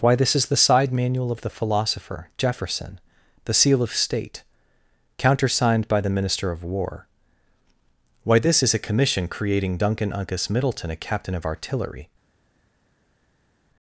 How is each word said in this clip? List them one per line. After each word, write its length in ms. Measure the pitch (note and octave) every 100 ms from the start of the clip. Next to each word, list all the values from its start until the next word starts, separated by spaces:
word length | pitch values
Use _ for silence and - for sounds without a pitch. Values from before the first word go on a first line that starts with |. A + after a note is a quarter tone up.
"Why, 140 | A#2+
this 200 | B2 C3
is 120 | C#3 -
the 100 | C3+
side 340 | - B2+ C3+
manual 400 | B2+ B2+ B2+ B2
of 100 | A#2
the 80 | A2
philosopher, 760 | - A2 G#2 G#2+ - - F2+ -
Jefferson! 640 | - B2+ - F2 - - - _ _ _ _
The 80 | -
seal 300 | - C#3 C3
of 100 | A#2+
state! 480 | - - A#2+ - - _ _ _ _ _ _ _ -
Countersigned 680 | C3 C3+ B2 - A#2 A2+ G#2
by 140 | G#2
the 80 | G2
minister 400 | G2 F#2+ - F#2+
of 140 | E2
war! 440 | F2 F#2+ F2 - - _ _ _ _ _ _ _ _ _ _ _
Why 160 | - A2+
this 240 | D3+ E3
is 120 | -
a 40 | A2
commission 500 | - G#2+ C#3 - F2
creating 500 | - G2+ G2+ F#2+ F2+
Duncan 380 | G#2 A2 G#2
Uncas 380 | G2 F#2+ F#2 -
Middleton 400 | A2 C3+ - E2
a 40 | D#2+
captain 380 | - G#2 -
of 120 | F#2 D#2
artillery!" 600 | D#2+ - C3 G2 - - _ _ _ _ _ _ _ _ _ _ _ _ _ _ _ _ _